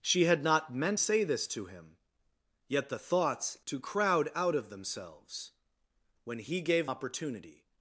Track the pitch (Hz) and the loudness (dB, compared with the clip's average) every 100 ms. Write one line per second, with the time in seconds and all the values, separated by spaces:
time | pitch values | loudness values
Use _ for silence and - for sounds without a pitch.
0 | - 185 170 165 156 156 - 127 165 208 | 2 4 6 6 6 4 4 -2 0 0
1 | - 214 185 123 - 117 92 92 80 78 | 2 2 2 0 -2 -6 -8 -12 -18 -20
2 | _ _ _ _ _ _ _ 139 - 120 | _ _ _ _ _ _ _ -2 -2 -10
3 | - 180 156 120 - - - 139 - 202 | 0 2 2 0 -6 -8 -10 -8 -4 0
4 | 202 175 147 165 180 151 107 98 95 - | 2 2 2 0 0 0 -4 -12 -10 -10
5 | 90 76 _ - - _ _ _ _ _ | -12 -16 _ -14 -14 _ _ _ _ _
6 | _ _ - 117 107 180 170 170 147 131 | _ _ -10 -10 -4 -2 2 2 2 -4
7 | 127 - 156 110 82 73 _ _ | -6 -6 -6 -8 -12 -20 _ _